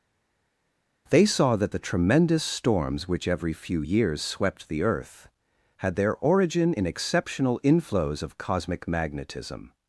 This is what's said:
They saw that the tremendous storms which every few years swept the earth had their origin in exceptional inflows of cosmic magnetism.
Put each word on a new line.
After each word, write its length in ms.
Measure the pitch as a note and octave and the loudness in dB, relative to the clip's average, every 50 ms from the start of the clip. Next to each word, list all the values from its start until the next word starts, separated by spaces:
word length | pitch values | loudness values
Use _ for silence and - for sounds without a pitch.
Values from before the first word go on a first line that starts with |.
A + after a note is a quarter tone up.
| _ _ _ _ _ _ _ _ _ _ _ _ _ _ _ _ _ _ _ _ _ _ | _ _ _ _ _ _ _ _ _ _ _ _ _ _ _ _ _ _ _ _ _ _
They 160 | - D3+ G#3 | 6 6 6
saw 300 | G#3 - - D#3 B2+ A#2 | 6 4 2 4 4 4
that 180 | F#2+ G#2 F2+ | 2 0 -2
the 80 | - F2+ | -2 -6
tremendous 640 | - - - F2 F2 F#2 A#2+ D#3 F3 D#3+ E3 D#3+ | -6 -2 0 2 4 6 6 6 6 4 2 0
storms 640 | - - - - - B2+ G#2+ F2+ D2 C2 C#2 D2 D#2 | 0 -6 -8 -2 0 2 2 2 0 -2 -4 -6 -4
which 220 | - F2+ E2 - F2 | -4 -4 -2 0 -2
every 240 | F2 E2+ E2+ E2 | -2 -2 -2 -4
few 300 | D#2+ - - - F2+ D#2+ | -4 -6 -6 -4 -4 -2
years 420 | D2 D2 F#2+ A2 A#2 F2 D2+ D2 | -2 0 0 2 2 0 -2 -4
swept 460 | - - - - G#2 F#2 - - - | -6 -8 -4 -2 -4 -4 -4 -6 -12
the 160 | _ D#2+ D2+ E2+ | _ -4 -2 0
earth 440 | A2+ G2+ C#2 A#1+ - - - - - _ _ _ _ _ _ _ _ _ | 0 -2 -2 -6 -10 -18 -20 -20 -20 _ _ _ _ _ _ _ _ _
had 180 | _ - F#2+ E2+ | _ -6 -4 -2
their 200 | G2+ G2+ G#2+ - | 0 -2 -2 -2
origin 560 | - - C#3+ F3+ F#3+ F#3+ E3 D3+ E3+ E3 E3+ | -2 0 2 2 2 2 0 0 0 2 2
in 140 | E3 A2 F#2+ | 2 0 -2
exceptional 720 | E2+ D#2 - - - - E3+ - - - - C3+ B2+ A#2+ - - | -2 -2 -6 -6 -2 -2 -2 -2 -4 -4 -2 0 0 0 0 2
inflows 580 | C3+ D#3 E3+ - - G#2+ F#2 D#2 D2 D2+ - | 4 4 4 2 0 0 0 0 0 -2 -4
of 160 | E2 D2+ - | -6 -10 -10
cosmic 480 | - - - F#2+ F2+ D#2+ - F2 - - | -12 -4 -2 -2 -2 -2 -4 -6 -6 -4
magnetism. 880 | - E2+ E2 D#2+ D2+ D2 C#2+ - - - C#2 A#1+ - C2 G#1+ G#1 B1 _ _ _ | -4 -2 -2 -2 -4 -4 -8 -10 -8 -10 -12 -10 -10 -12 -12 -14 -18 _ _ _